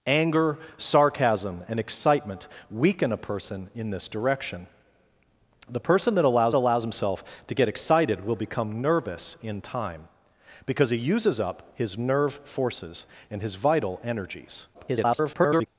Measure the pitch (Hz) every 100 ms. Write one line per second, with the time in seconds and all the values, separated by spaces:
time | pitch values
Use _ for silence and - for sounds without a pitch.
0 | - 147 165 156 160 147 - - - 151
1 | 147 - 127 107 98 87 90 113 110 -
2 | 151 147 104 95 - - - 107 165 185
3 | 135 107 - 101 - 98 92 120 110 95
4 | - 110 123 135 - 87 92 _ _ _
5 | _ _ _ _ _ _ - 123 - 190
6 | 240 196 147 120 117 135 123 120 113 -
7 | 104 95 - - - 123 113 - - 160
8 | 151 95 101 107 104 - 107 110 139 165
9 | 117 85 - - 110 104 - 127 101 82
10 | 85 _ _ _ - - - 131 131 120
11 | 123 226 220 113 92 - - - 113 101
12 | 123 139 147 - - - 127 - 85 85
13 | - - - 104 107 92 135 160 104 90
14 | 120 113 87 80 60 - - - - 120
15 | 117 120 151 - 175 160 113